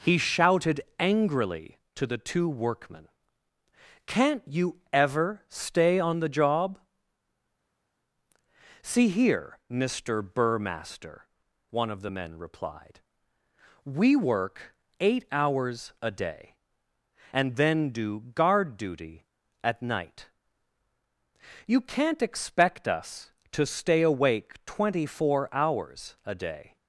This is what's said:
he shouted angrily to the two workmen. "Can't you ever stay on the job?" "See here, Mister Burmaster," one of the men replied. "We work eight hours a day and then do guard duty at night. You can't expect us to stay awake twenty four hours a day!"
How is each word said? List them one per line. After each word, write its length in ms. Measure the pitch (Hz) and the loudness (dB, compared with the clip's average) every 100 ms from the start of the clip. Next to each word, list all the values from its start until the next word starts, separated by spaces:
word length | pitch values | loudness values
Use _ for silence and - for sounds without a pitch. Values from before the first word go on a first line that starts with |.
he 140 | - 175 | 4 2
shouted 640 | - - 175 185 160 147 - - | 2 4 4 4 0 -4 -6 -2
angrily 760 | 175 214 208 139 101 82 80 - _ | 0 2 2 0 -2 -4 -10 -20 _
to 140 | - 127 | -6 -4
the 100 | 120 | -4
two 320 | - 175 170 | -4 -2 -2
workmen. 580 | 127 117 113 - 82 78 _ _ _ _ _ _ _ - - - | -2 -4 -4 -12 -20 -20 _ _ _ _ _ _ _ -20 -20 -4
"Can't 340 | 208 277 277 - | 0 2 0 -4
you 340 | 156 180 - _ | -2 -2 -4 _
ever 520 | 139 143 143 170 214 _ | 4 4 2 -2 -4 _
stay 520 | - - 175 170 185 | -12 -2 2 4 4
on 220 | 165 165 | 0 -2
the 140 | 160 | -2
job?" 440 | 139 143 156 190 190 _ _ _ _ _ _ _ _ _ _ _ _ _ _ _ _ _ _ - - | 2 2 2 -2 -6 _ _ _ _ _ _ _ _ _ _ _ _ _ _ _ _ _ _ -20 -18
"See 260 | - 240 240 | -2 4 4
here, 500 | 175 247 104 71 - _ | 4 4 2 -2 -20 _
Mister 520 | 123 131 - - 110 | -2 -2 -4 -2 -4
Burmaster," 1000 | 98 127 117 113 104 82 - - 82 - _ _ _ _ _ | -2 2 2 2 -2 -6 -10 -16 -16 -18 _ _ _ _ _
one 200 | 113 113 | -4 -2
of 120 | 101 | -4
the 80 | 101 | -8
men 300 | 95 85 82 | -6 -8 -10
replied. 600 | 85 - 80 76 - - _ _ _ _ _ _ - _ | -14 -8 -10 -10 -20 -20 _ _ _ _ _ _ -20 _
"We 320 | 143 139 240 285 | -10 2 4 4
work 580 | 147 104 95 - - _ _ _ | 2 0 -2 -8 -20 _ _ _
eight 260 | 196 247 - | 0 0 -2
hours 600 | 143 147 135 123 120 - _ | 0 0 0 -2 -6 -14 _
a 80 | 113 | -8
day 460 | 98 87 73 - _ _ _ _ _ _ _ - | -4 -6 -6 -20 _ _ _ _ _ _ _ -6
and 240 | 135 135 120 | -2 -2 2
then 320 | 151 160 151 | 2 2 0
do 320 | 117 107 104 120 | -2 -4 -6 -8
guard 440 | 120 165 202 175 107 | 2 4 4 0 -6
duty 480 | 101 82 82 82 _ _ _ _ | -8 -8 -12 -16 _ _ _ _
at 200 | 113 117 | -4 -2
night. 480 | 120 107 85 - - _ _ _ _ _ _ _ _ _ _ _ - - - | -4 -4 -4 -16 -20 _ _ _ _ _ _ _ _ _ _ _ -20 -18 0
You 160 | 254 | 0
can't 400 | - - 311 320 | 0 -2 0 0
expect 680 | 226 - - - 175 - 110 | -2 -4 -2 4 4 4 -4
us 460 | 82 - - - _ _ | -4 -6 -18 -20 _ _
to 140 | - 143 | -2 -2
stay 360 | - - 160 | -2 2 4
awake 640 | 160 135 135 110 - - | 4 4 2 2 -4 -20
twenty 420 | - - 208 180 151 | -14 -4 -2 -2 -4
four 440 | - 151 143 139 | -2 0 0 -2
hours 640 | 135 156 123 73 64 - - | 0 0 0 -6 -14 -20 -14
a 100 | - | -10
day!" 420 | 95 90 78 - _ | -6 -6 -8 -16 _